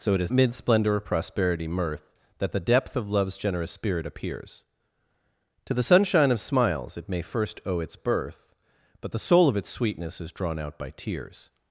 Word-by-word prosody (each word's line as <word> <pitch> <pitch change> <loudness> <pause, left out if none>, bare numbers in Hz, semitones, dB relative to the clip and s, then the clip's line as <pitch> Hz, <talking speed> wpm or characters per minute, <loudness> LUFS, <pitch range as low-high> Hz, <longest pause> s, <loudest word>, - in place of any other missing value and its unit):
So 100 -3 +2
it 95 - +1
is 90 - -2
mid 130 -2 +4
splendor, 110 -3 +3
prosperity, 85 -3 -1
mirth, 85 -3 -4 0.3
That - - -2
the 100 - -1
depth 125 +8 +2
of 105 -5 -2
Love's 100 -2 0
generous 90 -5 -2
spirit 85 -6 -3
appears; 75 - -9 1.0
To - - -2
the 125 - +1
sunshine 180 - +6
of 115 -4 +2
smiles - - +1
it - - -10
may 90 -1 -2
first 95 +6 -4
owe 90 -3 -1
its 80 - -7
birth, - - -4 0.5
But - - -7
the 115 - -2
soul 175 +3 +6
of 105 - -4
its 100 - -3
sweetness 95 -7 -3
is 85 -1 -9
drawn 85 -4 -4
out 75 -1 -8
by - - -7
tears. - - -9
100 Hz, 190 wpm, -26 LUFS, 85-120 Hz, 1.0 s, sunshine